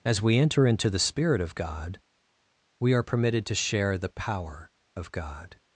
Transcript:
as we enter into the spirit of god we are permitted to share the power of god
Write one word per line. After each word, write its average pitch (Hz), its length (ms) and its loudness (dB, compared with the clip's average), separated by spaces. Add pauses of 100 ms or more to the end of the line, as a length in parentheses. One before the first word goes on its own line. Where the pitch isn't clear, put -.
as 117 160 0
we 113 200 4
enter 147 260 4
into 113 240 2
the 95 80 -2
spirit 139 440 0
of 85 120 -6
god 85 460 -8 (800)
we 123 120 4
are 123 120 4
permitted 117 420 0
to 110 100 -2
share 101 440 0
the 92 100 -6
power 80 640 -8 (240)
of 87 160 -10
god 76 460 -10 (180)